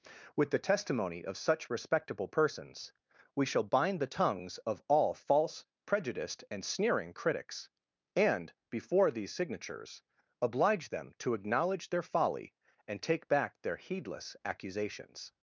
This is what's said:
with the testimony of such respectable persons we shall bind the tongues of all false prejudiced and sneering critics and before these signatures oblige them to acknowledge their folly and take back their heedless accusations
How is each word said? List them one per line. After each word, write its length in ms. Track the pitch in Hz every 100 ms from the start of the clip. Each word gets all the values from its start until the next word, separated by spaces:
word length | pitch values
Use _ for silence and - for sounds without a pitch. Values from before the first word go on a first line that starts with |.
| - - -
with 140 | - 143
the 80 | 131
testimony 640 | - 196 - 127 92 85
of 140 | 85 92
such 320 | - 160 -
respectable 580 | 117 - 160 - 107 92
persons 640 | - 151 - 71 65 - _ _ _ _
we 100 | -
shall 160 | 135 123
bind 380 | 104 127 170 185
the 100 | 135
tongues 480 | - 170 98 90 -
of 160 | - 104 -
all 260 | 147 110
false 540 | 85 - 143 156 - - _
prejudiced 580 | - 208 143 104 76 - -
and 140 | 101
sneering 500 | - - 220 139 85
critics 560 | - 165 95 - - - _ _ _ _
and 380 | - 202 101 85 _ _
before 400 | 117 - 185 180
these 240 | 113 95
signatures 680 | - 175 95 - 65 - - _ _ _ _
oblige 500 | 120 127 180 208 135
them 240 | 85 67 _
to 160 | 127
acknowledge 540 | 113 104 120 175 190 -
their 140 | 180
folly 520 | - 170 123 67 52 _ _ _ -
and 160 | 104
take 240 | - 165 -
back 340 | 143 110 _
their 120 | 101
heedless 640 | 85 - 190 120 71 - -
accusations 880 | 101 92 101 95 104 - - - - _ _